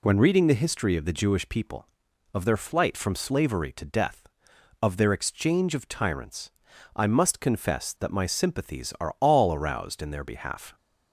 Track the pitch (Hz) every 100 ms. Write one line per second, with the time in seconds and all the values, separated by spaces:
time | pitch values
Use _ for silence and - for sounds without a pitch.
0 | 107 98 147 190 165 117 165 - 107 85
1 | 78 82 104 98 - 120 - - - _
2 | _ _ _ 101 92 113 - 160 143 -
3 | 104 90 - 135 156 98 73 - 73 113
4 | 95 - _ _ _ _ _ _ 110 92
5 | 107 98 - - 156 175 180 151 - -
6 | 113 131 117 - - _ _ - - -
7 | 104 117 180 - 139 110 - 65 - -
8 | - 95 92 - 185 - - 69 - -
9 | 80 - 143 147 98 76 76 64 50 -
10 | 76 73 71 - - - - _ _ _
11 | _